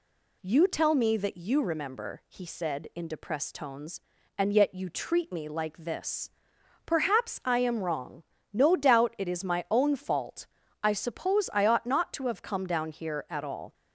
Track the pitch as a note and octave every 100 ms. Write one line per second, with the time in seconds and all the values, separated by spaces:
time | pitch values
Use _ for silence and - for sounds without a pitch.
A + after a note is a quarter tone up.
0 | _ _ _ _ F#3 A#3+ F#4+ - D#4 D4+
1 | A3 A3 G3 - F3 C#4+ G#3+ D#3 C#3 B2
2 | G#2+ - _ - F3 - D#3+ C#3+ E3 -
3 | E3 D#3 - D3+ - - C#3+ C3+ D3 -
4 | _ _ _ - G3+ G3+ G3+ F#3 F#3 -
5 | - F4 E4+ F3 D3+ D#3 D#3+ D#3+ E3 C3
6 | - - - _ _ _ _ _ - D#4+
7 | D4+ G#4+ A#4+ - B3+ B3 B3 A#3 F3+ D3+
8 | B2 B2 _ _ _ G#3 D4 F4 C4+ A#3
9 | A#3 - F3+ F3 F#3+ F3 - A3+ D4 C#4+
10 | - D3 A#2+ - - _ _ _ G#3+ G#3
11 | - - F#4 G4+ - G#3 G#3 A#3 A#3+ C#4
12 | F4+ - C4 G#3+ - F#3+ F#3 E3 D#3+ D3+
13 | D#3+ D3+ - D#3 C#3+ G2+ F#2+ _ _